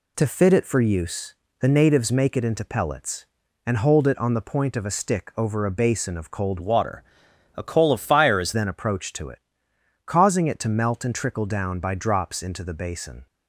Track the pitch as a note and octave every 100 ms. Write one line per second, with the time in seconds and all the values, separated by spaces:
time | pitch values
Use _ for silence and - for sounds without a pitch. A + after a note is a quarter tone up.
0 | _ - C#3+ - F#3 F#3 - C3+ A2+ F#2+
1 | E2+ - - _ _ _ C3 C#3+ D#3 D3
2 | A#2 C3 C3+ C3 A#2 A2 G#2 A2+ E2 C2
3 | - - _ _ _ _ - A#2+ C3+ D3+
4 | C#3 - A#2+ A#2 - C#3+ C#3 B2 G2+ -
5 | - G#2 - - A2+ G#2+ G2+ F#2 A#2 A2
6 | - E2+ D#2+ - G2 F#2 F2 A2+ - -
7 | _ _ _ _ _ - - D#3+ D#3+ A#2+
8 | - D3 D3+ G2 F2 F#2+ G2+ - A2+ G2
9 | - - C#2 - _ _ _ _ _ _
10 | - E3 G3+ F#3 D#3+ - A#2 A2 A#2 A#2+
11 | B2+ A#2 B2+ A2+ G#2 G2+ F#2 F2+ F#2 F#2+
12 | A2 G2 E2+ - F2+ F2+ F2+ E2 F2+ E2+
13 | - A#1+ B1 _